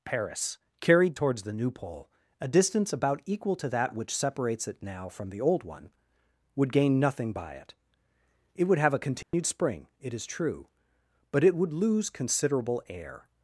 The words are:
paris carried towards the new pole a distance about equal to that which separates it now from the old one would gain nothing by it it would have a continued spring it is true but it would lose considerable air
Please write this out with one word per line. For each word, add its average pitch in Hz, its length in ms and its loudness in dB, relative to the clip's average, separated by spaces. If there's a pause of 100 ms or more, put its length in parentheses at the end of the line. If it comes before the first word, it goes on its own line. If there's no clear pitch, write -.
paris - 520 -4 (220)
carried 170 360 6
towards 127 280 0
the 107 120 -6
new 120 160 -2
pole 85 400 -12 (300)
a 139 80 -6
distance 190 460 4
about 139 320 0
equal 196 300 -2
to 143 120 -6
that 120 260 0
which 113 220 -6
separates 123 500 -2
it - 160 -10
now 92 280 -10
from 98 200 -10
the 98 120 -8
old 156 220 2
one 80 260 -14 (680)
would 139 160 2
gain 139 260 4
nothing 131 360 0
by 82 200 -10
it - 200 -18 (840)
it 180 80 0
would 185 140 4
have 147 160 4
a 127 60 0
continued 165 460 -4
spring 92 420 -2 (120)
it 123 140 -8
is 110 120 -8
true 110 420 -4 (640)
but 143 120 4
it 180 120 6
would 165 180 0
lose 214 360 0
considerable 123 800 0
air 85 400 -12 (160)